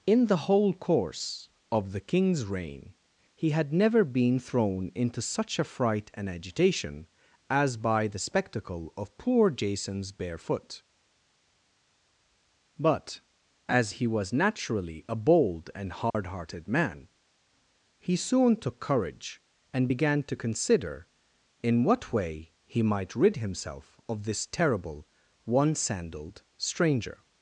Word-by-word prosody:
In 235 +5 +7
the 195 -8 +1
whole 200 0 +5
course - - -2 0.2
of 105 -4 0
the 100 - -5
king's 180 - +1
reign 85 -9 -8 0.4
he 160 - 0
had 155 -1 0
never 220 +6 +6
been 125 -4 +2
thrown 100 -8 -1
into 120 0 -2
such 220 - -2
a - - +4
fright 110 -7 -2
and 100 -1 -6
agitation 90 - -1 0.4
as 140 -3 +3
by 110 -1 +1
the 105 -1 -7
spectacle 95 - -4
of 105 0 -10
poor 235 -6 +5
Jason's 100 -5 -4
bare 90 -4 -8
foot. - - -6 2.0
But - - 0 0.5
as 120 -6 +3
he 120 - -2
was 110 -4 -1
naturally 110 - -1
a 115 - -3
bold 105 - +4
and 95 -2 -8
hard 110 +1 -2
hearted 90 -3 -10
man, - - -1 0.9
he 180 0 0
soon 245 +4 +4
took 120 - -7
courage - - -3 0.3
and 130 -1 +1
began 145 +3 +2
to 135 - -6
consider 115 -2 0 0.5
in 120 0 +3
what - - +2
way 80 0 -3
he 115 - -1
might 100 -3 -1
rid 205 - +5
himself 100 -7 -8
of 110 -3 -5
this 105 -2 -2
terrible 90 - -1 0.4
one 140 +6 +3
sandaled 85 - -5
stranger. 140 - 0
115 Hz, 130 wpm, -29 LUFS, 95-150 Hz, 2.0 s, In